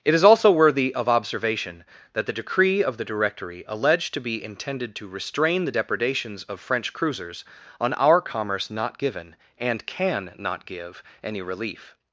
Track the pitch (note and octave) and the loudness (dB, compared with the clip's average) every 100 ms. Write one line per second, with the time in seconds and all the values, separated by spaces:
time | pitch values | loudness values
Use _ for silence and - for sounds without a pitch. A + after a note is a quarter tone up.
0 | - D#3+ G3 A3 G#3+ E3 D#3 C3+ C3 C3 | 4 8 8 10 8 8 6 4 -2 0
1 | A#2+ A#2 A2 G#2+ A2 A2 F#2 E2+ - - | 2 2 2 -2 -2 -2 -6 -12 -20 -20
2 | - A2 A2 A2 G#2+ - F#3+ F#3+ C#3+ A2+ | -8 -6 -4 -6 -4 0 2 2 -2 -4
3 | A2 G#2+ G#2 - F#2 F2 - G#2+ C3+ E3+ | -6 -2 -2 -2 -12 -12 -10 0 2 2
4 | - D3 A#2+ A2+ G#2+ G2+ - C3+ B2 - | 0 -8 -6 -6 -8 -10 -8 -6 -8 -10
5 | G2+ F#2+ - - D#3 F#3 D#3+ A2+ G#2+ G2+ | -12 -10 -8 -2 0 0 -2 -2 -2 -2
6 | A#2+ C3 A2+ G2 - F#2+ - B2 - - | -2 -2 -6 -12 -12 -12 -4 -4 -4 -4
7 | D#3+ G#2+ F2 F2 - - - - A#2+ - | -4 -4 -10 -14 -18 -20 -20 -4 -4 2
8 | C#3+ F3 - A2+ G#2 F#2+ - A2 A#2 - | 4 4 2 -6 -4 -4 -4 -6 -6 -4
9 | C#3 F#2+ E2+ - _ _ B2 A2+ - - | -6 -6 -14 -20 _ _ -4 -4 -6 -4
10 | F#3 A#2+ F2+ - G2 F2+ - F2+ F2 F#2 | -2 -2 -6 -8 -6 -6 -10 -12 -12 -16
11 | - - A2+ G#2 F2+ F#2 A2 - - _ | -20 -12 -8 -8 -6 -6 -8 -10 -20 _
12 | _ | _